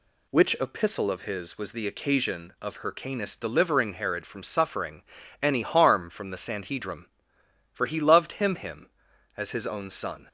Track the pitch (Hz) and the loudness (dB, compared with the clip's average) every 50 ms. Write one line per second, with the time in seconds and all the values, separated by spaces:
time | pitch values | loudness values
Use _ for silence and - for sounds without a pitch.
0 | _ _ _ _ _ _ - 147 - - - - 131 - - - - 196 - - | _ _ _ _ _ _ 6 6 6 6 4 -2 -2 -4 0 -2 -2 0 0 0
1 | 110 98 95 90 - 107 98 92 87 82 - - 104 98 - 117 107 101 - - | 0 0 0 -2 -4 -6 -6 -4 -6 -8 -8 -8 -8 -6 -6 -4 -4 -4 -6 -4
2 | - 143 143 131 117 107 92 85 85 87 - _ - 104 - - - 101 - - | -2 0 0 2 0 -2 -4 -6 -10 -16 -16 _ -10 -8 -8 -6 -8 -8 -8 -6
3 | - 131 135 120 104 98 - - - 110 117 156 180 170 156 135 117 107 90 95 | -8 -8 -6 -6 -6 -8 -8 -6 -6 0 2 2 2 4 2 2 2 0 -4 -4
4 | 107 95 87 87 - - - 98 92 - - 165 160 - - 104 87 80 78 80 | -4 -4 -4 -4 -8 -10 -14 -12 -10 -2 0 0 0 0 0 -6 -6 -6 -8 -16
5 | _ _ - - - - - _ - 147 139 120 110 - - 165 165 139 110 95 | _ _ -20 -20 -20 -20 -8 _ 0 0 0 0 -2 2 6 6 8 8 6 4
6 | 85 85 - - 101 95 92 90 - - 110 104 95 - 135 127 104 95 85 73 | 0 -8 -12 -10 -10 -8 -6 -6 -6 -4 -6 -6 -6 -6 -8 -6 -6 -8 -8 -10
7 | - _ _ _ _ _ _ _ _ _ _ _ _ _ _ - 127 - 151 160 | -12 _ _ _ _ _ _ _ _ _ _ _ _ _ _ -2 -2 0 0 2
8 | 151 151 160 175 160 - - - 208 196 185 - - 90 76 76 - _ _ _ | 6 8 8 8 8 2 -4 0 0 0 0 -2 -6 -12 -12 -12 -18 _ _ _
9 | _ _ _ _ _ _ _ - 104 - - 117 107 - 104 104 98 98 - - | _ _ _ _ _ _ _ -6 -6 -4 -4 -4 -4 -2 -4 -4 -6 -6 -6 -4
10 | - 95 80 65 - - | -4 -6 -8 -8 -14 -20